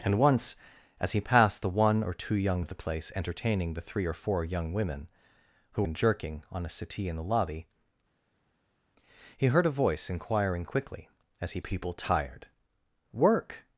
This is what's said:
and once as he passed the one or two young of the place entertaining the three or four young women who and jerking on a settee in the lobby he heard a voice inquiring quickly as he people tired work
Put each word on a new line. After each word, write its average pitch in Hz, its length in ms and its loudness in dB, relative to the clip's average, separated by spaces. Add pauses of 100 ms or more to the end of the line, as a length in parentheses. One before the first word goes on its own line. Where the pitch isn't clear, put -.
and 101 140 2
once 131 380 4 (440)
as - 140 0
he 104 80 2
passed 113 400 4
the 101 80 0
one 107 340 4
or 92 100 -4
two - 220 -4
young 95 300 2
of 87 100 -2
the - 60 -10
place 80 400 -6
entertaining 90 600 -2
the 80 60 -6
three - 240 -4
or 82 80 -2
four 92 300 -2
young 82 300 -2
women 80 340 -2 (680)
who 107 120 0
and 82 100 -2
jerking 80 560 0
on 90 160 -4
a 82 40 -8
settee - 380 -6
in 82 80 -4
the 80 80 -6
lobby 85 420 -2 (1700)
he 135 120 2
heard 165 180 4
a 143 100 0
voice 101 340 0
inquiring 92 560 -2
quickly - 440 -6 (320)
as 90 100 -4
he 90 80 -4
people 87 340 -4
tired - 540 -2 (680)
work 175 520 0 (120)